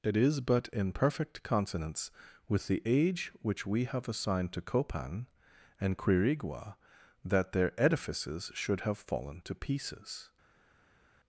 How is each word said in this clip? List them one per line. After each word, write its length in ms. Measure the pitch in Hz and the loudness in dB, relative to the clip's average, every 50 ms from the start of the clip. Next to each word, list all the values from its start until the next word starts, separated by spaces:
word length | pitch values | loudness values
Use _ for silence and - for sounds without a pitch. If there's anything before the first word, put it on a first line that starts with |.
| - | 0
It 140 | 107 101 | 2 4
is 240 | 107 120 143 156 143 | 4 4 4 2 0
but 260 | 123 - 123 123 - - | 2 2 2 2 2 -2
in 240 | - 113 98 95 | -2 -2 -2 -2
perfect 520 | - - 131 147 - - 156 - _ - _ | 0 2 2 2 2 0 -6 -6 _ -16 _
consonance 640 | - 123 107 98 - - 85 78 78 80 - - - _ - - - - - _ | 0 0 0 0 0 -2 -4 -4 -4 -6 -8 -10 -10 _ -20 -20 -20 -20 -20 _
with 200 | - 110 98 - | 0 0 0 2
the 140 | - - - - | 2 0 0 2
age 480 | 113 123 139 156 185 185 175 - - - - | 2 2 4 4 2 0 -2 -8 -10 -10 -4
which 240 | - 113 98 - - | -2 -2 -2 -2 -2
we 200 | 95 104 117 123 | -2 0 0 0
have 220 | 123 - 127 - | 0 -2 -4 -4
assigned 460 | - 110 - - 107 95 92 90 87 - | -4 -6 -4 0 0 2 2 0 0 -4
to 80 | 87 | -6
Copan 680 | - - - 123 143 - - 78 64 65 82 107 123 _ _ _ _ _ - - - - _ _ | -6 0 0 0 0 0 -4 -6 -6 -6 -6 -8 -8 _ _ _ _ _ -20 -20 -20 -20 _ _
and 160 | 98 95 92 | 0 0 0
Quirigua 800 | - - 110 95 90 95 120 151 147 - 78 65 - - 104 - _ _ _ - - - - _ _ - | 2 4 6 6 6 6 4 2 0 -4 -8 -8 -8 -12 -14 -16 _ _ _ -20 -20 -20 -20 _ _ -2
that 280 | 95 101 95 92 - - | 2 2 2 2 2 2
their 200 | 95 92 82 - - | 2 2 2 2 2
edifices 680 | 123 160 170 - - - - - - - 76 87 - - - | 2 2 2 0 -2 -6 -8 -6 -6 -6 -8 -8 -8 -10 -10
should 280 | - - - 101 92 | -8 -2 -2 -2 0
have 180 | - 110 104 - | 0 -4 -4 -4
fallen 420 | - - - 60 64 71 73 85 | -6 -6 -6 -6 -6 -8 -12 -12
to 140 | - - - | -10 -10 -10
pieces. 760 | _ - - 139 139 - - - - - - - - - - _ _ _ _ _ _ _ _ _ _ _ _ _ _ _ _ _ _ _ | _ -4 -4 -4 -4 -4 -10 -12 -12 -14 -14 -14 -16 -16 -20 _ _ _ _ _ _ _ _ _ _ _ _ _ _ _ _ _ _ _